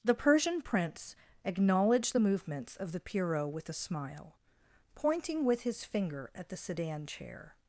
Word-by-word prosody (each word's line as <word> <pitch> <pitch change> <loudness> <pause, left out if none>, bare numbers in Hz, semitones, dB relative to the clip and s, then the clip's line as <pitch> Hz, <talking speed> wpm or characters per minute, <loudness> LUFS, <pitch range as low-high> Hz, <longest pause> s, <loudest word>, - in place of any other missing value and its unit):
The 240 +2 +5
Persian 310 +5 +4
prince 175 -11 -2 0.3
acknowledged 195 +6 +4
the 250 - +4
movements 180 - 0
of 195 -3 -7
the 180 - -5
Pierrot 165 -7 -2
with 160 +1 -9
a 160 - -5
smile, 145 -5 -7 0.6
pointing 315 0 0
with 240 -1 +3
his 240 -2 -4
finger 155 - -4
at 180 -2 -12
the 185 - -8
sedan 160 -3 -5
chair. 60 - -12
190 Hz, 155 wpm, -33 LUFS, 160-240 Hz, 0.6 s, The